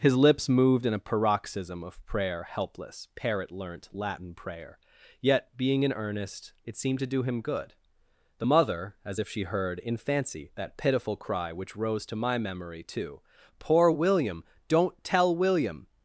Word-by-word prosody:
His 140 Hz, -3 st, +6 dB
lips 145 Hz, +2 st, +6 dB
moved 130 Hz, -1 st, +6 dB
in 110 Hz, -, +1 dB
a 105 Hz, -, -7 dB
paroxysm 100 Hz, -5 st, -1 dB
of 90 Hz, +3 st, -15 dB
prayer 95 Hz, -5 st, -2 dB
helpless, -, -, -8 dB
parrot -, -, -3 dB
learnt, 90 Hz, -2 st, -10 dB
Latin 95 Hz, -3 st, -6 dB
prayer; -, -, -12 dB, 0.4 s
yet, -, -, +3 dB
being 135 Hz, +1 st, +2 dB
in 140 Hz, -1 st, +3 dB
earnest, 105 Hz, -2 st, -7 dB
it -, -, -11 dB
seemed 130 Hz, 0 st, -1 dB
to 135 Hz, 0 st, -4 dB
do 135 Hz, -, +2 dB
him 125 Hz, -2 st, -2 dB
good. -, -, -5 dB, 0.6 s
The 115 Hz, -, -1 dB
mother, 120 Hz, -, +3 dB
as 100 Hz, +1 st, -5 dB
if 110 Hz, -, -1 dB
she 100 Hz, -1 st, -4 dB
heard 95 Hz, -1 st, -3 dB
in 115 Hz, +3 st, -3 dB
fancy 115 Hz, -, -3 dB
that -, -, -8 dB
pitiful -, -, +1 dB
cry, 85 Hz, -1 st, -4 dB
which 95 Hz, +4 st, -10 dB
rose 110 Hz, -1 st, -2 dB
to 110 Hz, -1 st, -5 dB
my 125 Hz, 0 st, +1 dB
memory 90 Hz, -7 st, -6 dB
too -, -, -8 dB, 0.4 s
"Poor 170 Hz, +2 st, +6 dB
William! 160 Hz, -, +2 dB, 0.2 s
don't 170 Hz, +3 st, +3 dB
tell 180 Hz, -1 st, +4 dB
William!" 175 Hz, -, +1 dB
110 Hz, 170 wpm, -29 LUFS, 95-135 Hz, 0.6 s, His